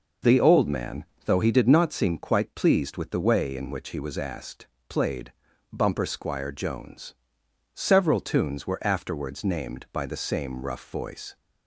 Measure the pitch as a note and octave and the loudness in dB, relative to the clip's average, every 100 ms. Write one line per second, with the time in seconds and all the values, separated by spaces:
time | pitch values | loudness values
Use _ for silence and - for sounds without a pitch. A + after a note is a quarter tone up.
0 | _ _ A#2+ B2+ C3+ E3+ F2+ C2+ A1+ C2+ | _ _ 4 6 6 6 4 -2 -4 -8
1 | - _ - F#2 A2 A#2+ A2 D#3 E3 - | -12 _ 0 2 4 4 6 6 4 0
2 | G2 E2+ - G#2+ G#2+ - F3 G#2 C#2 - | -2 -2 0 0 0 0 2 2 0 -6
3 | D#2+ F#2+ F#2+ A2 C#2+ C2 C2 C2+ - D#2+ | -4 0 2 2 0 -4 -6 -8 -6 -6
4 | D2 E2+ C#2 A1 - - - _ _ D#3 | -4 -4 -6 -8 -14 -18 -20 _ _ -2
5 | G2+ B1+ A1+ _ _ _ _ - G#2 F#2 | -2 -4 -10 _ _ _ _ 0 0 2
6 | F#2 - E2 C#2 C#2 C#2+ F2 B1+ - - | -4 -4 -6 -4 -6 -4 -6 -6 -12 -16
7 | - _ _ _ _ _ _ - - G3 | -18 _ _ _ _ _ _ -10 4 4
8 | F3 G#2+ - C#3+ D2+ C#2+ - F#2 G#2 F#2+ | 6 0 2 0 0 -2 -4 -4 -2 -2
9 | - D#2 C#2 C#2+ G2 E2+ B1 B1 - D#2+ | -4 -4 -6 -2 -2 -2 -4 -8 -8 -6
10 | C2+ D2 - F2+ C2+ B1+ C2+ B1+ - D#2 | -6 -6 -4 -4 -4 -6 -6 -8 -8 -6
11 | A1 - - - _ _ | -6 -10 -16 -18 _ _